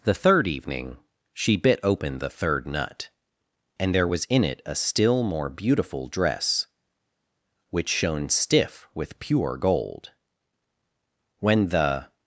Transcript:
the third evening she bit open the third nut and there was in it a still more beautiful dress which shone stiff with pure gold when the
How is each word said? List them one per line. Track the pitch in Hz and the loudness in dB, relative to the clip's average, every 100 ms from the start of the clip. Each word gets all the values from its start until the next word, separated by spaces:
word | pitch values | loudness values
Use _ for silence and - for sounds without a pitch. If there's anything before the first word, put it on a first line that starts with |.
the | - | 0
third | 95 185 190 98 | 2 4 4 2
evening | 69 - 65 64 - _ _ _ | -4 -6 -6 -8 -14 _ _ _
she | - - 101 | -4 2 4
bit | 131 - | 4 4
open | 101 98 73 65 | 2 0 -2 -4
the | 67 | -8
third | - 85 71 | -4 -2 -2
nut | 64 73 - - - _ _ _ _ _ _ - | -2 -4 -6 -10 -18 _ _ _ _ _ _ -4
and | 95 | 0
there | 92 87 | 2 2
was | 87 - | 0 2
in | 131 78 | 2 2
it | - | -2
a | - | -8
still | 76 - - 107 123 | -6 -4 2 2 2
more | 113 80 71 | 0 -2 -6
beautiful | 67 104 139 90 69 65 | -4 0 0 0 -6 -6
dress | 92 87 50 - - - _ _ _ _ _ _ _ _ _ _ | 0 0 0 -4 -4 -6 _ _ _ _ _ _ _ _ _ _
which | 87 - | -4 -2
shone | - 90 76 73 | -2 -2 -2 -2
stiff | - - 151 78 - - | -2 2 2 0 -8 -14
with | - 76 - | -8 -8 -10
pure | - 147 73 65 | -2 -2 0 0
gold | 92 82 50 50 - _ _ _ _ _ _ _ _ _ _ _ _ _ | 0 0 -2 -10 -18 _ _ _ _ _ _ _ _ _ _ _ _ _
when | 104 110 92 | 2 2 2
the | 85 71 67 71 _ | 2 2 0 -8 _